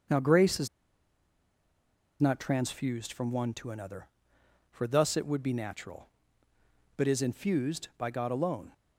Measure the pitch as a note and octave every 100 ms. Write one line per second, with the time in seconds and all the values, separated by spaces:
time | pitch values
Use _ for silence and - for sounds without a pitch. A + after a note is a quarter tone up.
0 | _ C#3+ C3 E3+ F#3+ - C#3 _ _ _
1 | _ _ _ _ _ _ _ _ _ _
2 | _ _ C#3+ B2+ - C3+ B2 - C3+ A#2
3 | A2 - B2 B2 A#2+ A2+ A#2+ A2 F#2+ F#2+
4 | - _ _ _ _ _ _ - A#2+ C#3
5 | D3+ D#3+ D3 C#3+ C3+ A#2+ G#2+ G2 G2 E2
6 | - _ _ _ _ _ _ _ _ -
7 | C#3 C3 C3 - G3+ E3+ B2+ E3 - _
8 | A#2+ B2 A#2+ B2+ F3+ B2 D#2 - _